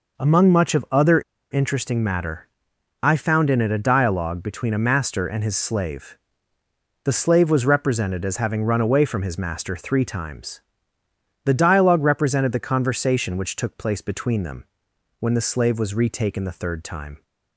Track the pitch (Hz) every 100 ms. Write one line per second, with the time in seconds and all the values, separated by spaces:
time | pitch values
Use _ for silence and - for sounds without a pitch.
0 | _ _ 135 165 190 170 170 151 - 135
1 | 151 165 - _ _ 139 139 135 - 117
2 | 107 92 85 80 _ _ _ _ _ _
3 | 139 156 - 160 147 127 110 107 113 131
4 | 123 92 82 87 104 - 120 107 117 135
5 | 123 - 90 107 107 98 - 110 87 69
6 | - - _ _ _ _ _ _ _ _
7 | - 123 - 170 165 151 120 143 143 117
8 | 98 90 95 92 110 107 110 117 113 135
9 | 147 104 92 85 90 80 - 90 - 135
10 | 123 95 80 64 - - _ _ _ _
11 | _ _ _ _ 135 131 170 196 185 175
12 | 143 147 147 135 135 117 - 131 127 117
13 | 135 127 - 92 92 - 113 - 110 104
14 | - 95 123 113 85 64 - _ _ _
15 | _ _ 117 120 - 123 120 113 104 101
16 | 117 - 107 98 95 - 87 82 - 82
17 | 73 71 _ _ _